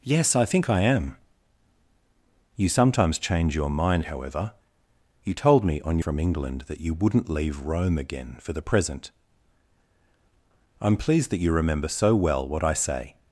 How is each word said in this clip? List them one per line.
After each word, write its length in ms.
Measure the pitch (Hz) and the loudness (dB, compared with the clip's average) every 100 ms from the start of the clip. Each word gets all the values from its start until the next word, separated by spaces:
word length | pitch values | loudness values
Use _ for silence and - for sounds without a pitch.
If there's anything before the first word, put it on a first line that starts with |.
"Yes, 320 | 123 156 156 | 0 0 2
I 100 | 131 | 2
think 240 | 113 185 170 | 2 2 2
I 120 | 95 | 2
am." 360 | 107 131 69 - _ _ _ _ _ _ _ _ _ _ _ _ _ | 2 2 -2 -10 _ _ _ _ _ _ _ _ _ _ _ _ _
"You 140 | - 95 | -2 0
sometimes 480 | - 127 123 85 78 | 4 4 4 2 0
change 380 | - 85 82 | -2 0 0
your 140 | 76 73 | 0 -2
mind, 360 | 73 87 87 | -2 0 0
however. 480 | 76 69 67 76 107 _ _ _ _ _ _ _ | -2 -8 -8 -6 -8 _ _ _ _ _ _ _
You 100 | - | -8
told 300 | 92 143 143 | 0 4 4
me 180 | 95 76 | 2 -2
on 180 | 78 82 | -2 -2
from 180 | 82 73 | -2 -2
England 460 | 87 80 65 65 67 | -2 -2 -4 -8 -10
that 120 | - | -6
you 140 | 82 | -4
wouldn't 360 | 80 104 120 - | 0 2 2 0
leave 300 | 76 76 71 | -2 -2 -4
Rome 380 | 69 82 92 80 | -4 -2 0 -2
again 380 | 65 67 64 64 | -4 -10 -12 -14
for 120 | - | -10
the 100 | 78 | -10
present." 480 | - 107 80 69 - _ _ _ _ _ _ _ _ _ _ _ _ _ _ _ _ _ | 0 0 0 -8 -14 _ _ _ _ _ _ _ _ _ _ _ _ _ _ _ _ _
"I'm 160 | 107 107 | 0 2
pleased 340 | - 160 131 | 4 2 2
that 100 | 95 | 0
you 120 | 85 | 2
remember 360 | 82 80 76 76 | 2 2 0 -2
so 260 | - 107 | 0 2
well 340 | 110 85 69 67 | 4 2 0 -2
what 160 | 78 | -2
I 100 | 78 | 0
say. 440 | 78 - 65 64 _ _ | 0 -2 -4 -8 _ _